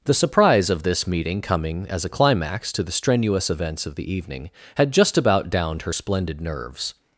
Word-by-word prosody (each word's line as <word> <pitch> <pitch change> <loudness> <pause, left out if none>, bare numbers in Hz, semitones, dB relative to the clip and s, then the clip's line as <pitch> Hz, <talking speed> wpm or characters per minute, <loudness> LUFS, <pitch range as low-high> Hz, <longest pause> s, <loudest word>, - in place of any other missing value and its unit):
The 145 -2 +3
surprise 170 - +5
of 90 -5 -1
this 90 +2 0
meeting 90 +2 -3
coming 85 0 -3
as 95 -4 -4
a - - -5
climax 130 - +1
to - - -2
the 90 - -7
strenuous 105 -3 +1
events 80 -2 -4
of 80 - -9
the 90 - -7
evening 70 -8 -8 0.3
had 140 0 +3
just 200 +8 +5
about 95 -6 +3
downed 80 -2 -2
her 85 - -5
splendid 85 -4 -3
nerves. 80 -3 -7
90 Hz, 190 wpm, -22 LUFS, 80-105 Hz, 0.3 s, surprise